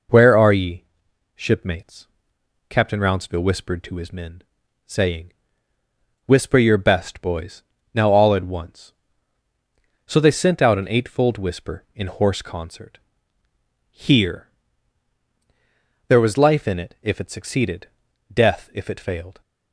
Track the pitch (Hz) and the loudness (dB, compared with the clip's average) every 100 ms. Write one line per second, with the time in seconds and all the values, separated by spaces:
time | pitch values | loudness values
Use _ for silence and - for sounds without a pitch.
0 | - 117 123 110 107 101 90 87 _ _ | 4 6 8 6 4 2 -4 -10 _ _
1 | _ _ _ _ - 113 95 80 _ - | _ _ _ _ -2 -2 -2 -8 _ -20
2 | _ _ _ _ _ _ _ - 113 107 | _ _ _ _ _ _ _ -4 -2 -2
3 | 98 95 - 87 92 92 - 87 - 87 | -2 -2 -6 -4 -2 -4 -6 -10 -10 -14
4 | 85 92 82 87 _ _ _ _ _ - | -12 -14 -16 -18 _ _ _ _ _ -2
5 | 95 82 87 _ _ _ _ _ _ _ | -2 -4 -14 _ _ _ _ _ _ _
6 | _ _ - 131 - 131 113 107 104 90 | _ _ 2 2 4 2 4 2 2 0
7 | - - 92 82 98 - _ _ _ 113 | -4 -10 -8 -8 -10 -20 _ _ _ -2
8 | 107 101 107 98 92 90 80 _ - _ | 2 4 4 2 -4 -10 -12 _ -20 _
9 | _ _ _ _ _ _ _ _ _ _ | _ _ _ _ _ _ _ _ _ _
10 | _ 156 151 - 185 175 127 98 92 117 | _ 2 2 2 -2 2 2 2 -2 -4
11 | 131 - 123 113 92 - - 85 _ - | -4 -2 -2 -2 -8 -8 -14 -14 _ -12
12 | 95 - 101 95 - 87 82 - - _ | -10 0 0 0 -10 -12 -14 -18 -20 _
13 | _ _ _ _ _ _ _ _ _ _ | _ _ _ _ _ _ _ _ _ _
14 | - 135 92 - _ _ _ _ _ _ | 2 2 2 -6 _ _ _ _ _ _
15 | _ _ _ _ _ _ _ _ _ _ | _ _ _ _ _ _ _ _ _ _
16 | _ 123 113 117 147 151 - 90 90 _ | _ 0 0 2 2 2 -4 -6 -10 _
17 | 107 - 98 - - 135 110 85 - _ | -8 -8 -10 -14 -8 -4 -4 -6 -16 _
18 | _ _ _ 101 110 - - - - - | _ _ _ 2 2 2 -12 -14 -12 -12
19 | - 85 87 - _ _ _ | -10 -10 -12 -20 _ _ _